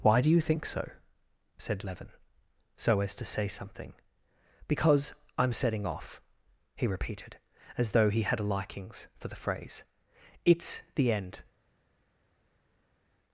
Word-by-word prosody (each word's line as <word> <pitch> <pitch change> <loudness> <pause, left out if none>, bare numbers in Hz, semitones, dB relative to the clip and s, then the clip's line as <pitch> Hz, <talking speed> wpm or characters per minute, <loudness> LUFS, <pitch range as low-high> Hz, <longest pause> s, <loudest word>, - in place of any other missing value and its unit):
"Why 110 +3 +6
do 150 - +2
you 170 +1 +6
think 155 0 -1
so?" - - -4 0.7
said 100 -1 -5
Levin, 95 -2 -9 0.7
so 105 -3 +2
as 100 -1 +1
to - - -4
say 105 -1 +5
something. 100 - -2 0.7
"Because 150 -1 +4 0.2
I'm 125 -1 +2
setting 110 -5 +1
off," 90 - -8 0.5
he - - -1
repeated, 95 - -7 0.4
as 120 -3 0
though 110 0 +5
he 110 +2 0
had 120 - 0
a - - -3
likings 100 -1 -5
for - - -9
the - - -11
phrase. - - -5 0.6
"It's 170 -1 +5
the 130 -5 +3
end." 100 -4 -5
110 Hz, 135 wpm, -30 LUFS, 100-140 Hz, 0.7 s, Why